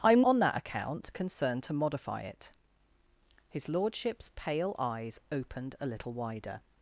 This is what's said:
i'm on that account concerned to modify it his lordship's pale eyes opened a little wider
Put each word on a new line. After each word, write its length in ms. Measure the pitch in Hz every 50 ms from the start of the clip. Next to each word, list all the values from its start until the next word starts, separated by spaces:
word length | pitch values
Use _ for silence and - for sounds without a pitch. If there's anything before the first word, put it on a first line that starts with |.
| -
i'm 180 | 226 233 240 254
on 140 | 254 262 247
that 180 | 196 147 -
account 560 | - - - - 110 101 120 147 175 - - -
concerned 500 | - 185 185 - - 143 127 120 127 -
to 80 | - 151
modify 480 | 147 151 151 147 131 - 110 107 110
it 340 | 107 98 - _ - - - _ _ _ _ _ _ _ _ _ _ _ _ _ _ _ _ _ _ _
his 200 | - 151 - -
lordship's 640 | 156 180 196 226 - - - 240 220 _ - - _
pale 400 | - - - 147 151 175 196 202 -
eyes 400 | 131 123 113 113 113 113 - - _ _
opened 420 | 151 139 127 _ - 127 127 135 - -
a 60 | 147
little 260 | 135 113 107 - 120
wider 480 | 117 120 120 113 113 110 - 104 101 107 _ _ _ _